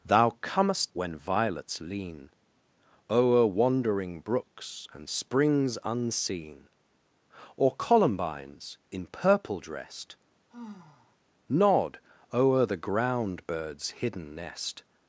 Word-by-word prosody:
Thou 115 0 +6
comest 195 0 +1
when 85 -3 -5
violets 95 +4 -2
lean 85 -5 -10 0.8
O'er 120 0 +5
wandering 105 -6 0
brooks - - -6
and 75 +1 -14
springs 140 -2 +1
unseen, 95 - -4 0.9
Or 135 -1 +3
columbines, 80 - +1
in 90 -3 -9
purple 200 +2 +2
dressed, - - -12 1.3
Nod - - +3 0.3
o'er 130 0 +4
the 100 -2 -3
ground 110 -1 -2
bird's 75 -3 -6
hidden 90 -11 -7
nest. 85 -1 -8
100 Hz, 90 wpm, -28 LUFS, 85-125 Hz, 1.3 s, Thou